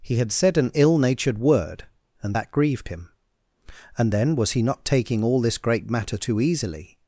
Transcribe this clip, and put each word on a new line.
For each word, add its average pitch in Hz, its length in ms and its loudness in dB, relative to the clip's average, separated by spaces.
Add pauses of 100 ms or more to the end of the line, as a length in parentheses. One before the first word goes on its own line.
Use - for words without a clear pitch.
He 120 160 -2
had 113 140 0
said 180 260 2
an 127 160 2
ill 156 240 4
natured 127 400 0
word, 104 480 2 (360)
and 101 140 -4
that 110 180 -4
grieved 147 380 -2
him. 85 220 -12 (840)
And 117 140 2
then, 120 240 2
was 117 180 0
he 120 100 0
not 127 220 -2
taking 120 380 0
all 123 180 2
this 117 160 0
great 117 340 -2
matter 113 260 -4
too 110 240 -2
easily? 120 560 -4 (100)